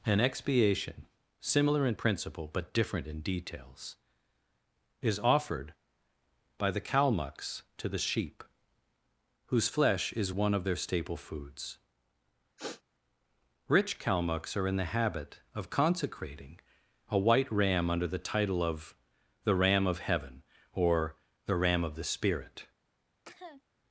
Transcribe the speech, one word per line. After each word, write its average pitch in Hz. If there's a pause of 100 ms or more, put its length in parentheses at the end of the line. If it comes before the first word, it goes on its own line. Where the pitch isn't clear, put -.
An 101
expiation, 117 (340)
similar 147
in 120
principle 87
but 87
different 101
in 78
details, 73 (1040)
is 104
offered 104 (840)
by 98
the 98
Kalmucks 107 (160)
to 104
the 92
sheep, - (1000)
whose 117
flesh 117
is 98
one 101
of 90
their 92
staple 85
foods. 71 (1900)
Rich 190
Kalmucks 87
are 95
in 95
the 95
habit 101 (160)
of 107
consecrating 85 (500)
a 104
white 117
ram 92
under 85
the 87
title 95
of 80 (480)
"the 101
ram 95
of 90
heaven" 69 (300)
or 82 (320)
"the 101
ram 87
of 76
the 82
spirit." - (1200)